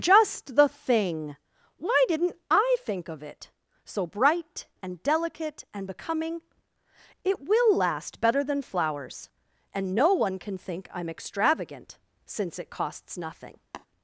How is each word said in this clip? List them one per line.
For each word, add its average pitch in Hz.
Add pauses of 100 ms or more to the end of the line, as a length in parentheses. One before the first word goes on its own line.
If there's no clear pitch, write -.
"Just 381
the 294
thing! 170 (420)
Why 494
didn't 339 (140)
I 480
think 190
of 156
it? - (340)
So 185
bright 285 (160)
and 180
delicate 320 (120)
and 196
becoming? 320 (840)
It 370
will 440
last 175
better 233
than 277
flowers; 151 (460)
and 196
no 240
one 202
can 196
think 185
I'm 175
extravagant, 196 (260)
since -
it -
costs -
nothing." - (440)